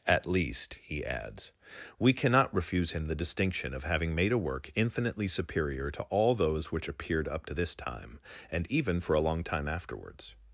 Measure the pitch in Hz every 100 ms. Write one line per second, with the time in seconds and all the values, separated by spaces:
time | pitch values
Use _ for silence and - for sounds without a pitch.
0 | - 90 - 92 71 64 - - - 76
1 | - 62 53 53 - _ - - - -
2 | 120 127 127 127 - 92 82 90 85 80
3 | 78 82 - - 95 90 - 65 76 80
4 | 82 80 98 120 78 65 - - 113 120
5 | 120 - 101 - 87 82 73 67 69 -
6 | - 98 113 117 80 78 - 80 - 73
7 | - 80 71 73 - 76 87 - 64 57
8 | 52 60 - - - 82 85 160 120 87
9 | - 78 78 82 80 78 73 82 - 50
10 | 50 50 - - -